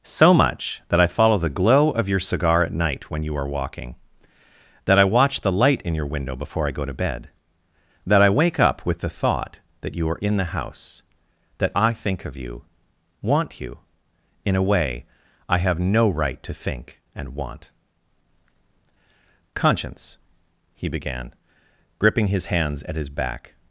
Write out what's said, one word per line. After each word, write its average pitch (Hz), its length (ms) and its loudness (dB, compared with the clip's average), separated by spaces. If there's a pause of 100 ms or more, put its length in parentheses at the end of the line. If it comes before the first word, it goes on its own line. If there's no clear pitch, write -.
so 170 300 4
much - 560 0
that 87 120 4
I 87 60 6
follow 113 300 2
the 82 120 0
glow 120 420 2
of 101 180 -2
your 98 100 2
cigar 85 440 2
at - 100 -2
night 82 360 -4
when 78 140 -4
you 76 120 -4
are 69 120 -4
walking... 67 480 -8 (880)
that 98 140 4
I 98 40 6
watch 113 380 2
the 98 100 2
light 117 320 2
in 82 120 -2
your 76 120 -2
window 69 280 -4
before 73 320 -4
I 71 100 -4
go 73 80 -4
to 67 80 -8
bed... 67 360 -6 (760)
that 98 160 6
I 101 80 8
wake 156 300 2
up 92 260 2
with 87 140 0
the 90 100 -4
thought 80 500 -4 (220)
that - 140 -8
you 82 140 0
are 80 100 -2
in 104 180 0
the 90 160 -4
house... - 500 -10 (560)
that 98 160 0
I 113 180 2
think 95 320 -4
of 65 120 -8
you... 60 260 -10 (580)
want 143 400 -2
you... 60 180 -10 (680)
in 95 100 2
a 95 80 2
way 78 420 0 (420)
I 90 120 0
have 87 200 2
no 104 300 2
right 76 340 -2
to 80 100 -10
think - 460 -8 (140)
and 65 220 -10
want." 64 340 -10 (1800)
"Conscience," - 640 -4 (580)
he - 140 -6
began, 65 440 -8 (680)
gripping 107 280 2
his 95 200 0
hands 76 360 -2
at - 120 -8
his 76 140 -4
back 65 440 -8 (160)